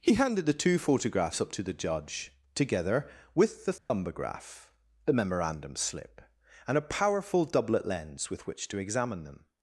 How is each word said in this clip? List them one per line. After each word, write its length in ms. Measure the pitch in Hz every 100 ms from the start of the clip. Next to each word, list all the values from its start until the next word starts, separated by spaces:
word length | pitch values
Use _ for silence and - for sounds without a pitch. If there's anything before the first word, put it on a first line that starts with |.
He 140 | -
handed 320 | 220 269 208
the 80 | 156
two 260 | 147 180 175
photographs 600 | - 131 117 98 80 -
up 100 | 101
to 120 | -
the 100 | 95
judge, 580 | 82 87 80 73 - - _ _
together 540 | - 139 101 85 123 147 - -
with 300 | 156 220 -
the 80 | -
'Thumbograph,' 960 | 180 - 107 87 - 62 - - - - _ _ _
the 60 | -
memorandum 640 | 127 98 90 82 78 71
slip, 460 | 64 - - - - - _ _ - -
and 80 | 143
a 120 | 147
powerful 540 | - 202 202 - 180
doublet 420 | 151 139 113 110
lens 440 | 107 90 78 71 -
with 180 | 90 -
which 220 | - -
to 100 | 101
examine 460 | 98 120 120 92
them. 220 | 73 69 _ _